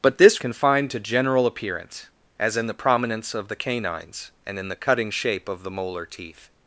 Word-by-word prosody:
But - - +4
this 400 +4 +10
confined 140 +3 +2
to 120 - -4
general 130 +4 +2
appearance, 120 - -5 0.3
as 110 +2 +1
in 115 0 -1
the 110 - -5
prominence 120 -3 0
of 100 -2 -6
the - - -6
canines, 110 -11 -5 0.2
and 100 0 -7
in 95 0 -7
the 95 - -7
cutting 120 -5 +1
shape - - -2
of 95 0 -8
the 95 - -8
molar 90 -2 -7
teeth. 80 -3 -16
110 Hz, 200 wpm, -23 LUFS, 95-125 Hz, 0.3 s, this